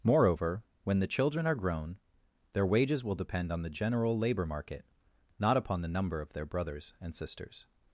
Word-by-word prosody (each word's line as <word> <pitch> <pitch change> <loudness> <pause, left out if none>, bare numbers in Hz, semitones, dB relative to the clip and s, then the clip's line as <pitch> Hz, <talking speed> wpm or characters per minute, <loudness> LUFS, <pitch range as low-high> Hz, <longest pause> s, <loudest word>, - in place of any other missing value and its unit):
Moreover, 85 +6 +5 0.2
when 100 0 +3
the 95 - +2
children 150 +5 +2
are 160 -1 +4
grown, 90 -4 -3 0.6
their 100 -2 +3
wages 130 +7 +4
will 100 -3 -1
depend 90 -2 -3
on 85 0 -2
the 85 - -5
general 115 +7 +1
labor 110 -5 +1
market, 75 -2 -7 0.5
not - - +5
upon 95 -3 -1
the 85 - -4
number 85 -2 -1
of 75 - -12
their 75 +1 -5
brothers 85 -1 -5
and 85 -3 -9
sisters. - - -7
95 Hz, 180 wpm, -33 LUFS, 85-110 Hz, 0.6 s, Moreover